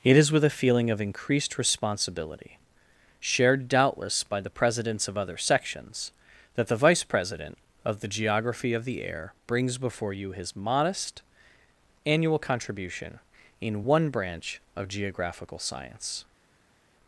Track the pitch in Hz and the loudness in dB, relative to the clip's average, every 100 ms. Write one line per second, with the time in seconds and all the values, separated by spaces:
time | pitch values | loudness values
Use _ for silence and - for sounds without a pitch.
0 | 123 139 147 156 147 - 127 120 117 104 | 10 8 8 6 4 4 4 4 4 0
1 | 101 - - 143 - - - - 107 104 | -2 -4 0 0 0 -2 0 0 -2 -2
2 | - 85 80 78 - - _ _ _ _ | -4 -4 -8 -10 -16 -20 _ _ _ _
3 | _ _ - - 123 135 123 131 135 - | _ _ -4 4 6 4 4 4 4 2
4 | 92 - - 101 98 - 120 113 113 107 | -4 -4 -2 -4 -6 0 0 2 -4 -4
5 | - 101 92 85 - 139 - - - - | -4 -4 -6 -4 2 2 2 -12 -12 -12
6 | - _ _ - _ - 113 110 151 175 | -12 _ _ -20 _ -4 0 4 6 4
7 | - 104 92 82 76 - _ _ 117 107 | 0 -2 -2 -8 -12 -14 _ _ -6 -4
8 | 107 98 107 107 117 117 123 117 127 110 | -6 -2 0 2 0 -4 -2 -2 -4 -6
9 | 90 80 80 _ - 120 127 123 127 - | -8 -8 -12 _ -2 0 0 -2 -6 -4
10 | 107 98 98 95 85 104 104 135 160 196 | -6 -4 -6 -8 -10 -6 -2 2 2 -2
11 | - - _ _ - _ _ _ _ _ | -8 -12 _ _ -20 _ _ _ _ _
12 | 151 156 160 156 - 123 - 101 90 - | 0 2 2 0 -2 -4 -4 -8 -8 -10
13 | 80 - _ _ - _ 113 104 113 156 | -12 -16 _ _ -20 _ -6 -4 2 2
14 | 156 120 92 82 - - _ - 98 98 | 2 -2 -4 -8 -10 -14 _ -10 -8 -4
15 | 101 92 87 - 87 80 - 65 65 80 | -6 -4 -6 -6 -14 -8 -8 -8 -14 -12
16 | - - - _ _ _ _ _ _ _ | -10 -10 -14 _ _ _ _ _ _ _